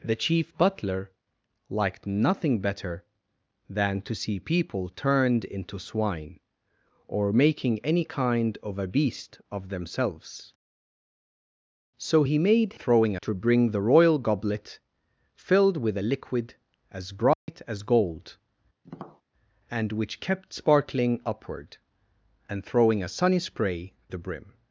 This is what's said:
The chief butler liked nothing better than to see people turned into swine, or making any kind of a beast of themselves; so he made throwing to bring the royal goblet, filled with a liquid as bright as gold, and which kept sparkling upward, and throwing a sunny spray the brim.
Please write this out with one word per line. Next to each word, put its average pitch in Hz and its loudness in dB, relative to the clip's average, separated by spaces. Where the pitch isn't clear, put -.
The 113 0
chief - -2
butler 95 0
liked 104 -2
nothing 120 0
better 92 -6
than 101 -2
to 113 -6
see 101 -6
people 156 -2
turned 131 0
into 98 -10
swine, 87 -4
or 101 0
making 123 2
any 165 0
kind 120 -2
of 98 -8
a 98 -4
beast 123 -4
of 95 -8
themselves; 90 -8
so - 2
he 147 2
made 208 2
throwing 113 4
to 110 -4
bring 117 4
the 104 0
royal 151 6
goblet, 107 -2
filled 196 2
with 110 0
a 95 -2
liquid 120 -4
as 92 -12
bright 113 0
as 101 -8
gold, 101 0
and 110 -2
which 107 -4
kept - -4
sparkling 127 2
upward, 80 -8
and 98 -6
throwing 110 4
a 92 -6
sunny 185 2
spray 95 -4
the 92 -10
brim. 90 -10